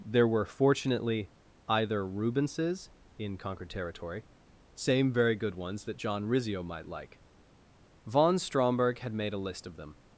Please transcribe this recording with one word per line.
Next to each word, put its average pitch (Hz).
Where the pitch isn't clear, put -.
There 120
were 110
fortunately 117
either 110
Rubenses 139
in 101
conquered 92
territory 87
same 135
very 117
good 104
ones 90
that 107
John 104
Rizzio 110
might 82
like. 76
Von 156
Stromberg 123
had 120
made 107
a 104
list 95
of 87
them. 76